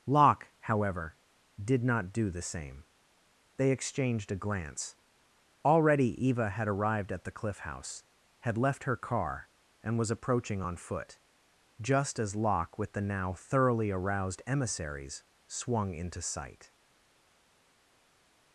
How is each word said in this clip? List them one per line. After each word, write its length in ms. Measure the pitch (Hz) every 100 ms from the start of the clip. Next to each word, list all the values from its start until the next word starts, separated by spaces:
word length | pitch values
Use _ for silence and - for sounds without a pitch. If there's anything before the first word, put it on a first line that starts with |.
| -
Locke, 440 | 147 139 104 - _
however, 580 | - 107 104 87 80 - _ _ _ -
did 200 | 101 131
not 280 | 123 117 92
do 200 | 113 104
the 100 | 87
same. 440 | - 87 71 65 - _ _ _ _ _ _ -
They 140 | 135
exchanged 600 | 131 - - 127 113 101
a 40 |
glance. 600 | 98 104 101 76 64 - - _ _ _ _ _ _
Already 560 | 139 160 156 143 123 71
Eva 260 | 131 120 107
had 180 | 101 104
arrived 440 | 98 104 107 95
at 120 | 90
the 80 | -
Cliff 280 | - 107 95
House, 440 | 80 65 - - _ _ _ _
had 180 | 120 110
left 280 | 135 131
her 120 | - 120
car, 520 | - 117 80 67 - _ _ _
and 160 | - 113
was 100 | 110
approaching 520 | 113 - 123 - 101
on 180 | 90 85
foot, 420 | - 87 - - _ _ _ _ _ -
just 360 | 110 135 139 -
as 180 | 104 104
Locke 420 | 110 90 85 -
with 160 | 104
the 80 | 104
now 320 | 101 101 92
thoroughly 580 | 92 - 135 131 113 107
aroused 500 | 95 95 98 95 90 -
emissaries 760 | 143 117 - 78 71 69 - _ _ _
swung 480 | - - 117 98
into 280 | 80 87 90
sight. 500 | - - 67 50 - _ _ _ _ _ _ _ _ _ _ _ _ _ _ _ _ _ _